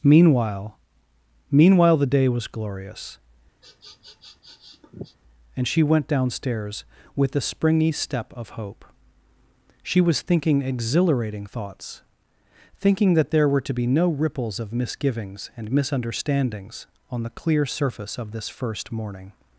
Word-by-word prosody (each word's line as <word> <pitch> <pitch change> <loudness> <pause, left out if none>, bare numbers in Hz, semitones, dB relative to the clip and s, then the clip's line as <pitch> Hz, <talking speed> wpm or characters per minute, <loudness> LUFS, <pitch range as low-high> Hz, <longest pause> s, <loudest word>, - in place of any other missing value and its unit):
Meanwhile 120 - +5 0.7
meanwhile 170 +3 +8
the 140 -2 +1
day 135 0 +3
was 120 -2 -1
glorious, 100 -3 -9 2.4
and 125 - -2
she 160 +6 +3
went 155 0 +2
downstairs 125 -6 -3 0.3
with 140 -1 +1
the 145 - 0
springy 160 +2 +1
step 125 -6 -4
of 120 -4 -11
hope. 105 -3 -11 1.0
She 180 - +2
was 170 -7 +2
thinking 155 -5 +1
exhilarating 125 - 0
thoughts, 100 -2 -10 0.8
thinking 200 -2 +4
that 160 -2 +2
there 155 -2 +4
were 140 -2 +1
to 135 - -4
be 120 -1 -2
no 155 +8 +3
ripples 140 - -2
of 115 0 -7
misgivings 115 -5 -4
and 110 -1 -9
misunderstandings 130 -5 -2 0.2
on 120 -2 -4
the 115 - -5
clear 150 +3 0
surface 125 -6 -4
of 110 -3 -7
this 110 -1 -7
first 115 -4 -7
morning. 100 -3 -8
130 Hz, 125 wpm, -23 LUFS, 110-150 Hz, 2.4 s, meanwhile